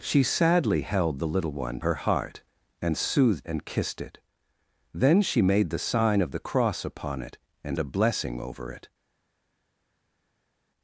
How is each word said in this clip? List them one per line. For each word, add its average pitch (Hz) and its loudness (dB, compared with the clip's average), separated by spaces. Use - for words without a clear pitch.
She 139 4
sadly 151 2
held 82 0
the 80 -2
little 80 0
one 62 -6
her 80 0
heart, 71 -2
and 82 0
soothed 117 0
and 78 -4
kissed - -4
it. - -10
Then 139 4
she 123 2
made 98 4
the 80 -4
sign 110 0
of 76 0
the - -4
cross 117 -2
upon 71 -6
it 62 -12
and 69 -2
a 76 0
blessing 71 -2
over 62 -10
it. - -16